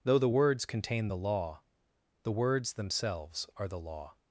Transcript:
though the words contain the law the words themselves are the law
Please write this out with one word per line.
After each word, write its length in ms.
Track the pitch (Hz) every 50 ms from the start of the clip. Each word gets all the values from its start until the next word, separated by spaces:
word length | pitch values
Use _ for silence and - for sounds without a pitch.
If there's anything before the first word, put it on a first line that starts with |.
| _
though 140 | 127 131
the 120 | 139 131
words 380 | 123 117 135 143 147 139 120 -
contain 440 | - - 113 - - 117 113 110
the 100 | 104 98
law 440 | 90 92 101 104 98 87 80 78 - _ _ _ _ _ _ _ _ _ _ _ _ _
the 80 | 117
words 420 | 107 110 123 127 131 135 120 - -
themselves 760 | - 104 95 - - - 110 90 82 76 78 80 - - - _
are 100 | - 101
the 120 | 92 92 90
law 380 | 82 82 78 76 73 73 - _ _ _